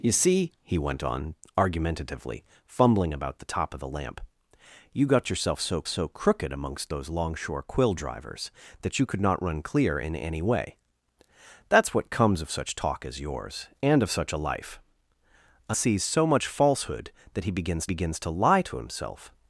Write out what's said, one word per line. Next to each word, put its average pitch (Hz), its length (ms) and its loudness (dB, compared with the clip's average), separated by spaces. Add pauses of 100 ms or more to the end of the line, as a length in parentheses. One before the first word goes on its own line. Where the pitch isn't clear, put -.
"You - 100 2
see," 185 400 4 (120)
he 87 160 0
went 71 240 -2
on, 69 320 -4 (200)
argumentatively, 82 880 -2 (220)
fumbling 101 480 4
about 69 240 -6
the - 80 -18
top 80 300 -4
of 67 40 -10
the 69 80 -8
lamp, 69 320 -8 (720)
"you 135 140 0
got 131 240 2
yourself 87 320 -2
so 80 260 -2
so 82 220 -2
crooked 202 420 0
amongst 69 380 -6
those 71 200 -6
'longshore 80 540 -4
quill 123 300 2
drivers 65 580 -8 (300)
that - 180 -4
you 139 60 4
could 98 160 -2
not 95 200 4
run 80 220 -2
clear 92 380 2
in 80 160 -4
any 80 240 -4
way. 92 380 -2 (880)
That's 214 260 6
what - 140 2
comes 104 320 4
of 78 100 -6
such - 240 -6
talk - 300 -2
as 65 160 -8
yours, 65 480 -8 (120)
and 139 220 6
of 95 80 0
such - 220 -2
a 76 100 -4
life. - 380 -6 (880)
A 110 80 -2
sees 110 300 2
so 160 240 2
much 143 220 2
falsehood 135 640 0 (220)
that 95 100 -4
he 95 80 -2
begins 85 340 -2
begins 82 340 -2
to - 120 -4
lie 127 320 4
to - 160 -8
himself. - 540 -10 (180)